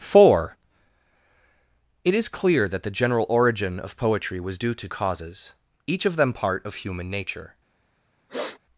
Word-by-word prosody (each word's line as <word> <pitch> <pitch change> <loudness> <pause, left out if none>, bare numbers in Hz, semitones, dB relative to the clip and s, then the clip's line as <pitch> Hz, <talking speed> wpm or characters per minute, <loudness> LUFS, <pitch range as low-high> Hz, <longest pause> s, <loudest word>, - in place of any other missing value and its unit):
Four 200 0 +7 1.5
It 180 +2 +3
is 225 0 +2
clear 175 - +2
that 95 -1 -6
the 105 - -6
general 120 +2 +1
origin 110 -6 +2
of 95 - -12
poetry 110 -6 -1
was 95 +1 -7
due 120 +5 -2
to 115 - -10
causes, 90 -3 -5 0.3
each 185 +6 0
of 175 -4 0
them 140 -5 +3
part 95 -2 -3
of 105 - -9
human 90 -2 -8
nature. 100 -2 -7
105 Hz, 145 wpm, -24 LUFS, 95-125 Hz, 1.5 s, Four